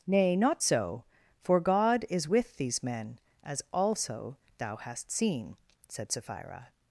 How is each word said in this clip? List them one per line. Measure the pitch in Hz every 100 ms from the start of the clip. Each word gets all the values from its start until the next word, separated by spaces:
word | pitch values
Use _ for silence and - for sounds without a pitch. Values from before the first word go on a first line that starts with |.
| -
"Nay, | 196 185
not | 180 247 330
so, | - 131 90 113 - _ _ _
for | - 180
God | 175 190 226 240 220
is | 180 151
with | 220 240 -
these | 127 120
men | 127 117 110 120 _ _
as | - 143 -
also | 185 202 214 - 113 110 135 _ _
thou | 113 110
hast | - 123 -
seen," | - 226 139 107 - _ _ _
said | - 107
Sapphira. | 123 - 98 - 90 - _ _